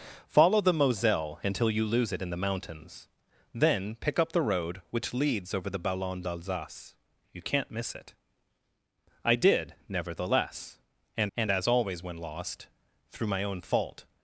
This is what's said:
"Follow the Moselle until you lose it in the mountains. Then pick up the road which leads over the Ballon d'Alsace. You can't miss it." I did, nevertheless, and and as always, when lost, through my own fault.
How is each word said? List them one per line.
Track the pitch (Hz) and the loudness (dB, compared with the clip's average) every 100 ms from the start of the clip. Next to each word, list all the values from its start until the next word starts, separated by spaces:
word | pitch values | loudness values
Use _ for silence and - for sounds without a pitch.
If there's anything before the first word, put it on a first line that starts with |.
| - - _ | -20 -20 _
"Follow | - 170 214 | 6 8 6
the | 180 | 4
Moselle | 160 139 107 113 90 78 78 | 4 2 4 2 2 0 -4
until | 101 98 113 | -4 0 2
you | 110 | 2
lose | 110 117 117 | 0 0 0
it | 90 | -2
in | 90 | -4
the | 90 | -2
mountains. | 98 95 - 80 90 - - _ _ _ _ | -2 -2 -4 -12 -14 -20 -20 _ _ _ _
Then | 117 156 107 101 | 2 2 2 -2
pick | 113 - 139 | -4 -2 0
up | 160 | 0
the | 175 | 2
road | 127 92 85 90 - | 2 2 0 -6 -4
which | 117 - | -4 -4
leads | 123 147 110 92 | -2 0 0 -2
over | 101 95 | -4 -2
the | 92 | -2
Ballon | 92 95 92 92 | -2 -2 -2 -2
d'Alsace. | 87 85 90 90 - - - _ _ _ _ | -4 -4 -4 -6 -6 -14 -20 _ _ _ _
You | 87 | -12
can't | - 143 - | -2 -2 -2
miss | 113 117 | -6 -6
it." | - - _ _ _ _ _ _ _ _ _ _ _ | -10 -14 _ _ _ _ _ _ _ _ _ _ _
I | 117 | 2
did, | 120 180 120 78 - - | 4 6 4 -2 -12 -4
nevertheless, | 95 87 82 90 127 82 - - - _ _ _ | -4 -4 -4 2 2 0 -10 -16 -18 _ _ _
and | - 104 | -4 -2
and | - 104 | -2 0
as | 95 104 | 0 2
always, | 123 101 90 | 2 0 -4
when | 90 85 | -6 -6
lost, | 82 78 - - - _ _ _ _ | -6 -6 -8 -10 -18 _ _ _ _
through | - 107 | -6 -2
my | 95 | 0
own | 101 95 | -2 -4
fault. | - 117 80 - - _ | 0 0 0 -10 -20 _